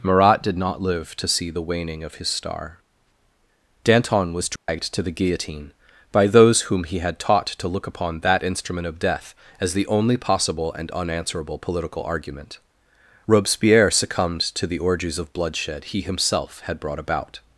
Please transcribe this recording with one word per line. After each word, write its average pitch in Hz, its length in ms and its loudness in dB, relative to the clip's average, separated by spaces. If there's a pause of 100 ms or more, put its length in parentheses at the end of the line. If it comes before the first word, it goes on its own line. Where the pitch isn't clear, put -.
Marat 95 380 6
did 95 160 -2
not 90 240 -2
live 87 360 -4
to - 100 -4
see 85 240 -2
the 85 100 -6
waning 82 420 -6
of 78 120 -12
his - 120 -8
star; 80 520 -6 (1040)
Danton 110 500 4
was 87 160 -4
dragged - 440 -6
to 98 100 -4
the 90 80 -4
guillotine 80 640 -4 (380)
by 101 140 6
those 113 360 8
whom 92 240 -2
he 92 140 -6
had 85 200 -4
taught - 260 2
to - 220 -8
look 90 180 -4
upon 85 360 -6
that 92 220 2
instrument 90 440 -6
of 82 120 -10
death 87 360 -4 (240)
as 90 140 -2
the 98 140 0
only 110 300 2
possible 82 560 -2
and 82 160 -10
unanswerable 82 680 -6
political 82 420 -6
argument; 76 560 -8 (680)
Robespierre 107 640 6
succumbed 85 500 -2
to - 280 -4
the 82 100 -4
orgies 87 400 0
of 82 140 -8
bloodshed 80 520 -6
he - 160 -4
himself - 680 -4
had 82 120 -6
brought 73 220 -6
about. 76 400 -6 (160)